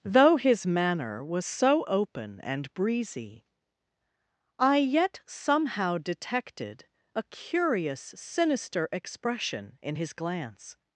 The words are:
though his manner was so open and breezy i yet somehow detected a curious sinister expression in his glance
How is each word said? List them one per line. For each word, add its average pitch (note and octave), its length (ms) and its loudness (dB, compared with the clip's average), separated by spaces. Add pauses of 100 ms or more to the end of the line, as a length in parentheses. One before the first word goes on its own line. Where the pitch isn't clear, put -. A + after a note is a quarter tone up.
though C4+ 340 8
his B3 280 2
manner F3 580 0
was E3+ 220 -2
so C#4+ 460 2
open B2 540 -4
and C3+ 300 -6
breezy F#3 720 -4 (1120)
i C4+ 200 4
yet D4 480 2
somehow G#3 720 0
detected D3+ 880 -6 (300)
a A3 100 -2
curious G#3+ 920 -4
sinister C#4 760 0
expression C#3+ 920 -6
in D3+ 140 -4
his D#3 180 -4
glance E3 640 -8 (180)